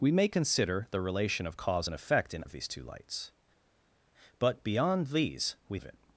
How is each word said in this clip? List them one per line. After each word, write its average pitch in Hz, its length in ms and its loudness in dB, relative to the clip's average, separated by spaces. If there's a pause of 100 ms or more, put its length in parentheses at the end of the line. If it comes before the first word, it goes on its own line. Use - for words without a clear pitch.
We 135 100 6
may 190 160 4
consider 113 600 0
the 98 100 -2
relation 92 460 0
of 82 120 -6
cause 87 300 0
and 82 80 -4
effect - 400 0
in 80 100 -6
of 69 80 -14
these 69 160 -10
two - 140 -10
lights; - 500 -12 (1080)
but 123 240 2
beyond 151 460 2
these, 131 480 -2 (120)
we 98 120 -4
of 92 100 -6
it. - 100 -16 (220)